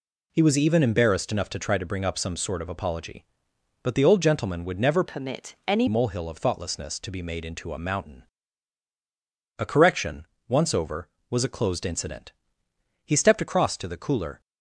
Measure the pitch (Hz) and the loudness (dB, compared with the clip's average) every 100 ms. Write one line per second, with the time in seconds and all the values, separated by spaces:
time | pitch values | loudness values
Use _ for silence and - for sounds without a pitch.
0 | _ _ _ - 156 139 156 165 127 110 | _ _ _ 4 4 4 4 4 4 6
1 | 117 95 - 107 92 92 - 98 87 98 | 4 4 0 -4 -2 -6 -2 -2 0 -2
2 | 95 - 98 85 - 90 82 82 92 82 | -2 -2 -6 -4 -4 -4 -6 -4 -4 -4
3 | - - _ _ _ _ _ _ - 127 | -8 -18 _ _ _ _ _ _ -4 4
4 | 143 202 156 151 107 87 87 90 131 165 | 6 6 4 2 -2 -4 -4 0 2 2
5 | 175 147 135 - - - - 208 247 113 | -2 -6 -8 -8 -12 -10 -2 2 2 2
6 | 120 90 82 80 127 110 85 - 73 - | 0 -2 -8 -2 -2 -2 -6 -8 -8 -10
7 | - 92 85 85 80 82 87 73 87 98 | -8 -8 -6 -6 -6 -10 -8 -6 -4 -6
8 | 78 65 _ _ _ _ _ _ _ _ | -6 -20 _ _ _ _ _ _ _ _
9 | _ _ _ _ _ - 107 143 175 - | _ _ _ _ _ -10 -2 6 6 4
10 | 80 73 - _ _ 127 165 98 76 78 | -8 -10 -16 _ _ 0 2 -2 -2 -8
11 | - _ _ 123 120 - 104 87 90 85 | -10 _ _ -4 -4 -2 -2 -2 -4 -6
12 | 80 82 - _ _ _ _ _ _ _ | -8 -10 -14 _ _ _ _ _ _ _
13 | _ 147 - 214 170 185 139 - 90 85 | _ 4 4 4 0 0 0 -2 -8 -8
14 | - 131 80 69 _ _ | -2 -2 -2 -8 _ _